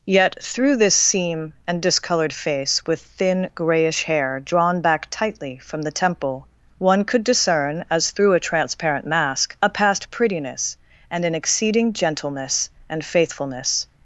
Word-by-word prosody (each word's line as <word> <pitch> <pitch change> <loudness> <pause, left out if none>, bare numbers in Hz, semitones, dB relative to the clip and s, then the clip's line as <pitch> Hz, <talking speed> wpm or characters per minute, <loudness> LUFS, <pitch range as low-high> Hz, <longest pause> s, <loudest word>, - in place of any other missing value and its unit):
Yet 190 -1 +3
through 270 +3 +1
this 205 -6 +6
seam 165 -5 +2
and 175 0 -2
discolored 170 -3 +1
face, 135 -3 -1
with 165 -1 -1
thin 185 -1 -2
grayish 160 -1 +1
hair 135 -4 -1
drawn 175 +5 +1
back 160 -2 +2
tightly 145 -12 -5
from 155 +3 -9
the 155 - -4
temple, 145 -6 -2 0.3
one 190 +2 +3
could 250 +1 +1
discern, 175 - +2
as 165 -1 +2
through 200 -1 +3
a 170 - +5
transparent 155 -2 -2
mask, 150 -3 0
a 205 - +4
past 200 -1 +1
prettiness 165 - -2 0.4
and 175 0 -3
an 170 -1 0
exceeding 220 +7 +1
gentleness 145 -6 -2 0.2
and 155 -1 -6
faithfulness. 140 -6 -1
165 Hz, 145 wpm, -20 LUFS, 150-185 Hz, 0.4 s, this